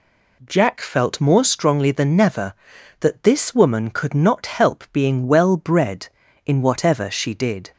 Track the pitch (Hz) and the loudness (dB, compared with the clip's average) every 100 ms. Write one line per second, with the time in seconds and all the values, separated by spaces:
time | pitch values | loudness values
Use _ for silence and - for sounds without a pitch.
0 | _ _ _ _ 127 185 233 - - 135 | _ _ _ _ -4 0 0 -2 -6 -2
1 | 123 - 143 196 254 - 156 147 139 139 | -2 0 2 4 2 0 0 2 0 0
2 | 143 175 208 - 98 - _ - - _ | 0 2 2 -2 -10 -12 _ -20 -20 _
3 | 151 - 202 294 - 247 160 110 110 - | -4 2 0 2 -2 2 2 2 -4 -6
4 | 147 143 175 - - - 190 - - 147 | -4 0 0 0 -8 0 0 0 -6 -2
5 | 135 131 127 156 180 185 - 170 120 92 | 0 -2 2 2 2 -2 0 -2 -2 -6
6 | - _ _ _ - 139 127 123 170 135 | -16 _ _ _ -4 0 0 0 -2 -2
7 | 101 - - 104 123 98 90 | -4 -6 -8 -6 -6 -6 -12